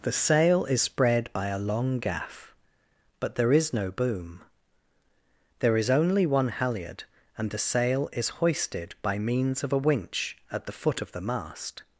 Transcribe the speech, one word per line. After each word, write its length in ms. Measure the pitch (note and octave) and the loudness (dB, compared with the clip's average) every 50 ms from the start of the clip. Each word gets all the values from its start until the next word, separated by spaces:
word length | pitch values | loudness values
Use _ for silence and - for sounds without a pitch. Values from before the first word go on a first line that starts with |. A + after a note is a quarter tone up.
| - | -2
The 80 | B2+ | 0
sail 540 | - - - - D#3 D3+ D#3+ F3 F3+ F3+ - | 0 2 4 4 6 6 6 6 4 4 2
is 160 | - C3+ A#2+ | 0 0 0
spread 500 | - - _ - C3 A#2+ A#2+ A#2+ A#2 - | 0 -2 _ 2 4 4 4 2 0 -2
by 140 | _ G2+ G2 | _ -4 -2
a 100 | G2+ G2 | -2 -2
long 420 | G2 G2+ G#2 G#2 A2+ B2+ C3 C3 B2 | -2 -2 0 0 0 0 0 -2 -2
gaff, 560 | - G#2 E2+ D2+ - - - - - - _ _ _ _ _ _ _ _ _ _ _ _ _ _ | -2 -2 -4 -4 -6 -10 -12 -18 -20 -20 _ _ _ _ _ _ _ _ _ _ _ _ _ _
but 160 | - A2+ - | -6 -4 0
there 160 | - A#2+ A#2 | 0 2 4
is 220 | C#3 D#3+ D#3 - | 4 4 2 2
no 180 | - A2 G2 F#2 | -2 -2 -2 -2
boom. 500 | F#2 - B2 B2+ A2 F#2 F2 E2+ E2+ F2+ - _ _ _ _ _ _ _ _ _ _ _ _ _ _ _ _ _ _ _ _ _ _ _ | -2 -2 -2 -2 -2 -4 -6 -10 -14 -16 -20 _ _ _ _ _ _ _ _ _ _ _ _ _ _ _ _ _ _ _ _ _ _ _
There 140 | - A#2 A2+ | 2 2 2
is 140 | A2+ A2 A2+ | 2 2 2
only 380 | B2+ D3 E3 F3 F#3+ G3+ F#3 | 2 2 4 2 2 2 2
one 220 | D3+ C#3 C#3 C3 B2 | 2 2 2 2 0
halyard, 560 | - - C3 B2+ A#2 G2 E2+ - - - - _ _ _ _ _ _ | -2 -2 -2 -2 -2 -4 -6 -8 -12 -14 -16 _ _ _ _ _ _
and 140 | - A2 G#2 | -6 -4 -4
the 80 | - | -2
sail 540 | - - - - A#2+ A#2+ B2 C3 C3+ C#3+ - | -2 -2 0 0 2 2 2 0 0 -2 -4
is 160 | - B2 A#2 - | -4 -4 -4 -4
hoisted 680 | - - E3+ E3+ D3+ - - - - F2+ E2+ E2+ - _ | -2 0 0 0 2 0 -4 -4 -6 -8 -8 -8 -12 _
by 160 | - G2+ G2 | -4 -2 -2
means 460 | G#2 G#2 A#2 B2 B2+ C3 C3+ C3 - | 0 0 0 0 2 0 0 0 -2
of 100 | - C3 | -2 0
a 60 | C#3 | 0
winch 580 | C#3 C3+ D3+ D3 A2+ E2+ - - - - - - _ _ _ | 2 2 2 2 2 -2 -6 -6 -6 -6 -6 -10 _ _ _
at 140 | - G#2 - | -8 -6 -6
the 80 | - - | -8 -12
foot 260 | - - D#3 C3+ - | -2 0 0 0 0
of 140 | G2+ - - | -6 -6 -6
the 80 | F2+ | -6
mast. 640 | F#2 A2 B2 A2+ D#2+ D#2 - - - - - - - _ _ | -4 -4 -4 -4 -6 -8 -12 -10 -12 -12 -12 -14 -20 _ _